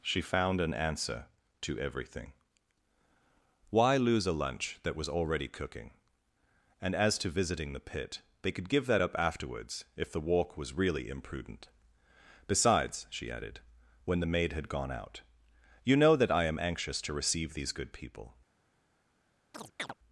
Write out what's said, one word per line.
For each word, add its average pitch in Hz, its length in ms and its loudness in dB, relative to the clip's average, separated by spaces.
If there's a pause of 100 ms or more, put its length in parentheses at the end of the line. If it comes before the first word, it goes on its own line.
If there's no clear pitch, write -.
She - 200 0
found 92 380 2
an 80 140 0
answer 76 520 -2 (360)
to 71 160 -4
everything. 65 560 -8 (1400)
Why 123 280 6
lose 117 280 4
a 92 60 2
lunch 67 520 -4
that 76 140 -2
was 76 140 -4
already 78 360 0
cooking? 62 440 -10 (880)
And 92 140 -2
as 104 240 2
to - 100 -4
visiting 80 460 -2
the 65 60 -8
pit, - 420 -8 (200)
they 95 80 0
could 90 200 -8
give 135 160 2
that 107 160 4
up 90 180 0
afterwards 64 680 -4 (120)
if 78 160 -6
the 85 80 -2
walk 85 360 2
was 69 220 -8
really 78 300 0
imprudent. 65 600 -10 (760)
"Besides," 92 640 2
she 58 220 -8
added, 55 280 -10 (440)
when 90 160 0
the 85 140 0
maid 85 180 2
had 78 160 -6
gone 67 240 -4
out, - 300 -10 (640)
"you 131 100 6
know 151 220 8
that 113 140 4
I 85 120 4
am 80 160 0
anxious 85 440 -2
to 76 120 -4
receive 78 380 -2
these 71 180 -6
good - 220 -8
people. - 420 -16 (1800)